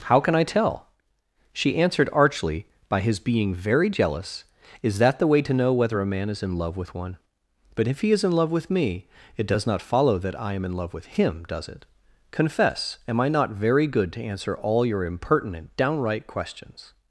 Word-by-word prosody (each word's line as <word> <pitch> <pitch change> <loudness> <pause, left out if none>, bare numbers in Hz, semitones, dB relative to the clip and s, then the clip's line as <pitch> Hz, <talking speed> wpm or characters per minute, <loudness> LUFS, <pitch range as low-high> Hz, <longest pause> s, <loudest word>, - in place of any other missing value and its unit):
"How - - +6
can 170 - +1
I 160 0 +5
tell?" 210 +7 0 0.7
she - - +1
answered 170 -3 +3
archly. 140 - +2 0.2
"By 100 - +1
his 110 -1 0
being 110 -5 0
very 105 - +2
jealous? 90 - -2 0.4
Is 105 -3 -1
that 130 +3 +4
the 170 - +3
way 145 -1 +5
to 140 - -2
know 130 0 +3
whether 115 -4 +1
a 100 - -2
man 100 +1 -3
is 105 -1 -5
in 95 -3 -4
love 85 0 -4
with 90 -2 -9
one? 90 +1 -9 0.6
But 110 0 +1
if 135 +3 -3
he 215 - +2
is 210 -2 +4
in 195 - +3
love 165 -1 +3
with 165 +1 -2
me, 115 - -1 0.3
it 110 - -2
does 100 +1 0
not - - 0
follow - - +3
that 95 +1 -6
I 100 -3 -5
am 95 -1 -4
in 90 - -5
love 90 -1 -7
with - - -12
him 80 +2 -1
does - - -8
it? - - -18 0.5
Confess. - - 0
Am 120 0 -1
I 130 +3 +2
not 145 -6 +2
very 115 +8 +3
good 115 - 0
to 115 - -9
answer 100 -4 -5
all 115 +3 +1
your 100 -5 -2
impertinent 90 - -2
downright 130 -6 0
questions? - - -10
110 Hz, 210 wpm, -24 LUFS, 95-145 Hz, 0.7 s, How